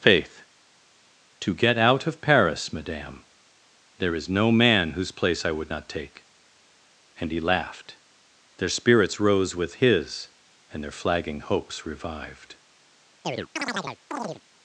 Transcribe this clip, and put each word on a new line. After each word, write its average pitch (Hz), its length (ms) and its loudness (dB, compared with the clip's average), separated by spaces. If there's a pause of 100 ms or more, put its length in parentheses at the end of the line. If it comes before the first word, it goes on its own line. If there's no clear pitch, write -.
"Faith, - 400 4 (960)
to 101 140 -2
get 117 240 2
out 123 300 4
of 156 140 -8
Paris, 98 520 2
madame, 73 500 -10 (760)
there 87 160 -2
is 78 120 -8
no 101 240 2
man 113 420 4
whose 90 180 -6
place - 340 -2
I 87 60 0
would 78 180 -6
not 76 220 -10
take." - 340 -12 (960)
And 82 140 -6
he 82 80 -4
laughed. 85 560 -4 (640)
Their 90 120 -2
spirits 113 480 2
rose 98 380 2
with 87 260 -2
his 95 460 0 (420)
and 76 140 -10
their 73 80 -12
flagging 80 480 -4
hopes - 440 -6
revived. 76 720 -12 (2000)